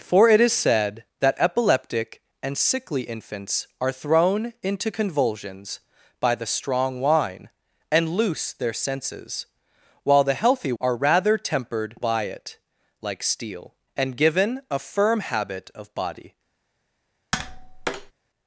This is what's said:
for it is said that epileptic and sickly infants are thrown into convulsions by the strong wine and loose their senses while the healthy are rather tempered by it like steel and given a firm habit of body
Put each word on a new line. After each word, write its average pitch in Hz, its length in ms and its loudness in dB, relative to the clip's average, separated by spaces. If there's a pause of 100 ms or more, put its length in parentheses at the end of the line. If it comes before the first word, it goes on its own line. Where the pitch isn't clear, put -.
for 202 260 6
it 214 140 6
is 233 100 4
said 110 540 0 (140)
that 135 180 4
epileptic 143 840 0 (200)
and 139 160 -6
sickly 165 460 -2
infants 107 640 -8 (120)
are 131 120 0
thrown 180 640 0 (100)
into 196 260 -2
convulsions 113 920 -4 (400)
by 123 160 2
the 110 120 -8
strong 131 520 -2
wine 117 500 0 (420)
and 165 260 2
loose 208 340 -2
their 117 220 -4
senses - 720 -8 (580)
while 143 200 6
the 135 100 2
healthy 214 480 2
are 127 160 0
rather 175 420 2
tempered 113 600 -4
by 113 240 0
it - 340 -10 (420)
like 101 220 -6
steel 95 540 -6 (180)
and 131 220 -2
given 190 540 2
a 139 80 -2
firm 214 420 0
habit 101 540 -6
of 104 200 -14
body 90 400 -6 (2000)